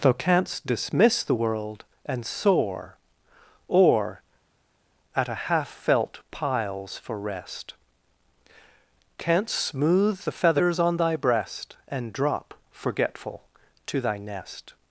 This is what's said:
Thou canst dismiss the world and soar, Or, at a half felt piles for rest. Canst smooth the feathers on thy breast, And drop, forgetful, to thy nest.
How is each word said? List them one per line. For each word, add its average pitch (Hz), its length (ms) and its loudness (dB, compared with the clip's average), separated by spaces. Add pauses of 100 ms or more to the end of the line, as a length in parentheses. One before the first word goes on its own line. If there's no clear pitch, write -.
Thou 131 120 6
canst 180 520 0
dismiss - 560 2
the - 140 0
world 110 500 -2 (220)
and 123 200 -4
soar, 101 720 0 (720)
Or, 113 560 4 (920)
at 123 140 0
a 113 160 -8
half 156 240 0
felt - 520 0 (100)
piles 104 680 -4
for 107 200 -8
rest. 101 560 -8 (1400)
Canst 175 360 0
smooth 185 720 2
the 139 80 -4
feathers 170 460 2
on 170 180 2
thy 165 180 0
breast, - 640 -2 (120)
And 120 240 -6
drop, 135 420 -2 (180)
forgetful, - 720 -4 (440)
to 139 140 -2
thy 110 160 -2
nest. 101 560 -10 (180)